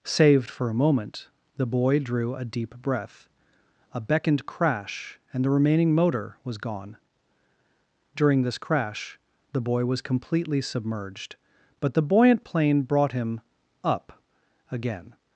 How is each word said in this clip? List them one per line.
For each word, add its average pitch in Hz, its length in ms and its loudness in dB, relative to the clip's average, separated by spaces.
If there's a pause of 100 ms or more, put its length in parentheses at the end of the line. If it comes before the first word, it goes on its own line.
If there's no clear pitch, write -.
Saved 143 460 4
for 123 200 -4
a 110 40 -4
moment, 127 540 0 (300)
the 131 80 0
boy 127 340 2
drew 120 360 -2
a 127 100 -8
deep 117 320 -8
breath. 123 500 -6 (680)
A 120 80 -6
beckoned 147 440 0
crash - 760 -4 (140)
and 127 120 0
the 135 40 2
remaining 151 440 4
motor 147 500 0
was 120 140 -8
gone. 104 400 -10 (1200)
During 143 260 4
this 123 160 -2
crash 117 600 -4 (340)
the 135 80 -2
boy 120 240 -2
was 127 160 -2
completely 147 600 -2
submerged, 107 760 -8 (440)
but 135 140 -2
the 165 80 2
buoyant 220 420 4
plane 147 380 2
brought 143 300 2
him 113 300 -4 (420)
up 139 300 -2 (580)
again. 113 440 -8 (200)